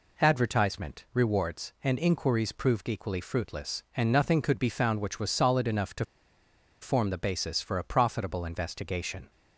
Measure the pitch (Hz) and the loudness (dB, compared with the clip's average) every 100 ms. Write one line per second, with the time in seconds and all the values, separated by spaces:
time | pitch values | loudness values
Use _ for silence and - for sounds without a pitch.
0 | _ - 156 131 120 123 104 - 76 - | _ 2 4 4 2 4 2 0 -10 -10
1 | - 123 117 104 85 - - _ 135 131 | -4 0 4 2 0 -4 -14 _ -2 2
2 | 170 175 139 117 110 - 135 113 - 107 | 2 2 2 2 0 0 0 2 -2 -6
3 | - 92 - 127 104 78 - - _ - | -4 -4 -2 -4 -4 -8 -8 -10 _ -2
4 | 117 131 147 165 - 131 120 - 120 107 | 2 2 4 2 2 0 0 0 0 0
5 | 101 - 104 - 131 127 117 107 95 - | -4 -4 -4 2 2 2 0 -2 -4 -4
6 | 113 _ _ _ _ _ _ _ - 131 | -8 _ _ _ _ _ _ _ -2 0
7 | 107 90 101 92 80 - - 92 - 135 | 0 0 -2 -2 -4 -6 -4 -4 0 2
8 | 120 - 95 90 85 85 87 - 87 90 | 2 0 -4 -4 -4 -4 -6 -6 -4 -4
9 | - 90 - _ _ | -4 -10 -14 _ _